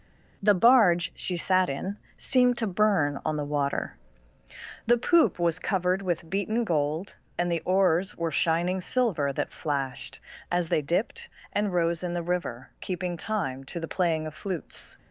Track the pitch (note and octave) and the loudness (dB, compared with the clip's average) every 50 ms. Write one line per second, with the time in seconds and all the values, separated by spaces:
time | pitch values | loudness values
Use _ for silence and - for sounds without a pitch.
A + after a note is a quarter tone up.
0 | _ _ _ _ _ _ _ _ - G#3 G3+ F3+ A3+ A#3+ C4 B3+ G#3+ F3+ E3+ F3 | _ _ _ _ _ _ _ _ 2 2 4 6 6 6 8 8 6 4 4 2
1 | - - - - - - F3+ E3+ - - F#3 F#3 F#3 F3 C3+ D3 D#3+ F#3+ G#3 - | -2 -8 -8 -10 -6 -4 -4 -2 2 2 2 2 2 0 -2 -4 -4 -6 -6 -6
2 | _ - _ - - - - C4 B3 B3 B3 - A#3 G3+ F3 G#3+ G#3+ G#3+ G3+ F3 | _ -20 _ -10 -6 0 2 4 4 4 2 0 -2 -4 2 2 2 4 4 2
3 | C#3+ D3 C#3+ - - D#3 D3+ D3+ D3 C#3+ D3 D3 C#3 C#3+ - - - - - _ | 2 0 -2 -2 -2 -2 -2 0 -2 -2 0 0 0 0 -2 -4 -4 -6 -12 _
4 | - - _ _ _ - _ _ _ _ - - - - - - _ - A#3+ A#3 | -20 -20 _ _ _ -20 _ _ _ _ -18 -16 -16 -16 -16 -12 _ 0 0 2
5 | - - - E4+ C#4+ F3 - - F3 E3+ D#3+ - - - G3+ F3+ E3+ F3+ F#3 G3 | 2 4 4 6 6 4 2 2 0 2 2 0 -2 -2 -2 0 2 0 0 0
6 | G3 F#3 E3 - - D#3+ F#3+ G3+ G3+ - G#3+ A#3+ A3+ - E3+ D3 C#3+ D3 D3+ E3 | 0 -2 -2 -2 -2 -4 -4 -4 -2 0 -2 -2 0 2 2 2 2 0 -2 -4
7 | G3 - - _ _ _ _ - F3 F3 E3+ - - F#3 F#3 G3 G3 F3+ D#3+ F3 | -6 -10 -16 _ _ _ _ -2 0 0 0 -2 0 0 2 4 4 4 2 2
8 | F#3+ - - - E3+ D#3+ - - - E3+ D#3+ E3+ F3 F3+ F#3 F#3+ - - - B3+ | 0 -4 -6 -4 -4 -2 -2 0 0 0 0 0 0 -2 -2 -2 -2 -2 0 0
9 | B3+ A3+ E3 - C#3+ C#3 C3+ D3 C#3 - - - - D#3 C#3+ C#3 C3+ C3 C3 - | 0 0 0 0 -2 -2 0 -2 -4 -4 -6 -8 -4 -2 -2 -2 -2 -4 -8 -12
10 | - - - - _ - - - - _ - F3+ E3+ D#3+ F3+ D#3 C#3+ C#3+ E3+ F#3+ | -12 -12 -14 -16 _ -20 -20 -20 -8 _ -2 -2 0 0 -2 -2 0 2 0 0
11 | A#3+ _ - - - - _ - - - _ G3+ G#3+ G3+ F3+ F3 E3 E3+ E3+ E3 | 0 _ -12 -20 -20 -20 _ -20 -20 -6 _ -2 -2 0 0 2 2 2 0 -2
12 | F#3 F3 F3 F3 E3 F3 F3 F3+ - C3+ A#2 B2 C3+ - _ _ - - F3+ E3+ | -2 -4 -4 -4 0 0 -2 0 -2 -6 -8 -8 -14 -20 _ _ -6 -6 -4 -4
13 | F3+ F3+ F3 E3 - - A3 G#3 D#3+ C3+ C3 C3+ C3+ - - E3+ D#3 - - - | -2 -4 -4 -6 -4 -4 -2 -2 -2 -2 -4 -6 -10 -8 -6 -6 -6 -4 -2 0
14 | F3+ E3+ D#3+ D#3 D#3 D#3 - - - G3 F#3 D3+ - _ - - - - - - | 2 2 2 0 -2 -6 -8 -8 -4 -4 -4 -4 -6 _ -8 -6 -6 -6 -8 -12
15 | _ _ | _ _